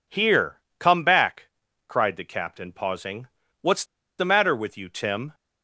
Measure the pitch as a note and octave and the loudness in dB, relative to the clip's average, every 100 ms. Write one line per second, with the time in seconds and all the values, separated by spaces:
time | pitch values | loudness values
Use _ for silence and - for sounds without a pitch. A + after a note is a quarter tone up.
0 | _ - A3 E3 D#2+ - _ _ F3 F3 | _ -2 2 2 0 -8 _ _ 2 4
1 | D#3 F3+ G#2+ - _ _ _ _ _ B2+ | 4 4 2 -2 _ _ _ _ _ 0
2 | G#2 F2+ F2 G2+ E2 - F2+ - G2 F#2 | 0 -2 -10 -8 -8 -10 -16 -8 -8 -6
3 | G2 G#2 B2+ _ _ _ E3 G3 - _ | -10 -12 -16 _ _ _ -2 -2 -4 _
4 | _ - F3+ G3+ F#3+ B2 G#2+ - F#2 - | _ -6 0 2 2 0 -4 -10 -16 -6
5 | G#2+ G2+ C#3+ _ _ _ | -4 -4 -6 _ _ _